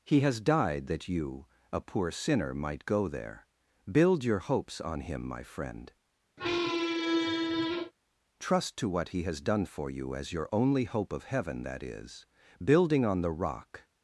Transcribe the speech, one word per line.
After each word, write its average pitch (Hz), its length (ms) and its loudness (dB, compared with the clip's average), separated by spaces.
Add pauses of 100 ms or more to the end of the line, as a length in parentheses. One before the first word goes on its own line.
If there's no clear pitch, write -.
He 147 180 6
has 131 200 2
died 98 460 2
that 78 200 -4
you, 69 380 -2 (260)
a 87 80 -2
poor 87 320 -2
sinner, 82 420 0
might 73 320 -6
go 104 220 2
there. 55 380 -8 (440)
Build 160 340 6
your 110 160 2
hopes - 420 -2
on 78 200 -4
Him, 64 260 -6
my 62 160 -8
friend. 62 480 -10 (2500)
Trust - 400 -2
to 113 100 -2
what 87 220 -2
He 87 140 -2
has 82 160 -4
done 98 260 0
for 71 240 -6
you 67 240 -6
as 69 180 -8
your 82 200 -4
only 127 320 4
hope 101 280 -2
of 71 120 -6
heaven 82 400 -4
that 65 180 -8
is 58 440 -12 (360)
building 147 440 6
on 95 160 4
the 85 100 2
Rock!' 78 520 -6 (200)